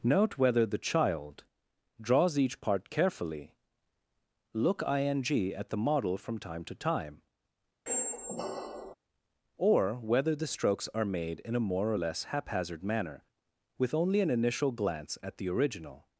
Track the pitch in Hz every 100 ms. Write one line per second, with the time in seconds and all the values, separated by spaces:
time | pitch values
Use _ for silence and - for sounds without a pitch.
0 | 120 160 214 - 127 117 113 104 - 165
1 | 120 80 73 - _ _ _ _ _ -
2 | 110 131 180 143 131 - - 98 - -
3 | 185 - 82 78 73 _ _ _ _ _
4 | _ _ _ _ _ 110 139 196 - 139
5 | 143 143 127 139 95 92 104 104 123 151
6 | 104 95 - 110 90 85 85 - 160 151
7 | 78 73 _ _ _ _ _ _ - -
8 | - - - - - - - - - -
9 | _ _ _ _ _ - 196 170 98 123
10 | 110 123 147 147 156 - 110 98 - 113
11 | 104 92 82 82 110 120 107 92 107 104
12 | 82 80 - 147 - 101 85 82 95 110
13 | 85 69 _ _ _ _ _ - 131 156
14 | 180 202 185 120 117 - 143 113 101 78
15 | 76 - 95 - 92 95 143 90 78 67
16 | _